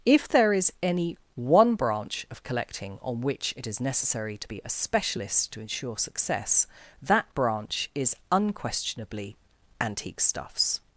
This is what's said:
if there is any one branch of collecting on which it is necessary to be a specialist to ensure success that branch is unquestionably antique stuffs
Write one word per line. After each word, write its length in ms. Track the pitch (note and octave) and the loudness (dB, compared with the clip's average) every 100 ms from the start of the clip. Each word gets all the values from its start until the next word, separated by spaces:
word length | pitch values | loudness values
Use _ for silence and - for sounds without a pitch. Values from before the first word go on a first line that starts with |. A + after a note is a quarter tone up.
if 220 | A#3 D4 - | 8 6 6
there 240 | C#4 G#3+ | 4 6
is 220 | G3 F#3 - | 4 0 -2
any 360 | F3+ F3+ E3+ - _ | 0 2 0 -4 _
one 400 | - B2 E3+ A#3+ | -8 6 8 8
branch 500 | A3 B2 G#2+ G2+ - - | 4 0 0 -4 -10 -10
of 120 | - | -14
collecting 540 | - A#2+ - - G2 G2 | -4 -4 -4 -8 -10 -8
on 180 | - A#2 | -6 -2
which 320 | C3 - - | -2 -2 -6
it 120 | - A#2 | -6 -8
is 120 | G#2+ | -4
necessary 560 | C3 C3 - B2 G#2+ G#2 | -4 -2 -2 -4 -6 -8
to 100 | |
be 160 | - G#2 | -10 -10
a 60 | - | -8
specialist 840 | - - A3 - - G2 - - | -8 0 0 0 -6 -2 -2 -2
to 100 | - | -8
ensure 360 | A2 - B2+ G#2+ | -10 -8 -6 -6
success 720 | - - - A2+ G#2+ - - - - - | -6 -4 -2 -4 0 0 0 -6 -20 -14
that 220 | C#3 A3 - | 2 2 2
branch 540 | - B2 A2 G#2+ - - | 0 0 0 -4 -6 -6
is 220 | C#3+ C3 - _ | -2 -2 -4 _
unquestionably 1040 | F#3+ G#3 G3+ - - - - G#2+ G#2 G2+ - _ _ _ _ | 2 2 -2 -6 -4 -6 -8 -8 -8 -10 -12 _ _ _ _
antique 400 | A2+ G2+ F#2 - | -4 -4 -10 -4
stuffs 600 | - - - - - - _ | -4 -4 -10 -2 -2 -2 _